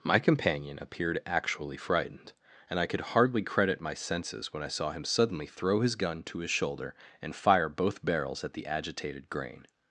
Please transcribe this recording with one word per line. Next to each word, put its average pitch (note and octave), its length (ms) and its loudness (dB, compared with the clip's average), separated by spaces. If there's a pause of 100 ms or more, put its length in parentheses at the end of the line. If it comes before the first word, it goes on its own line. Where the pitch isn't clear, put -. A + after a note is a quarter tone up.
My F2+ 140 4
companion D2 640 2
appeared E2 440 -2
actually D2+ 520 -2
frightened, D2 560 -2 (360)
and F2+ 100 -2
I E2+ 80 2
could F2+ 140 -2
hardly A#2 420 4
credit F#2 360 2
my D#2 140 -4
senses - 580 -4
when D2+ 120 -6
I D2 40 -6
saw D2+ 240 -4
him D#2 120 -8
suddenly D2+ 420 2
throw F#2+ 360 0
his A#2 140 2
gun E2+ 280 -2
to - 160 -8
his E2+ 100 -4
shoulder C#2 460 -2 (260)
and D#2 140 -8
fire F#2 340 6
both F2 340 0
barrels D2+ 400 0
at - 100 -8
the - 120 -8
agitated D2 640 -6
grain! C2+ 360 -6 (240)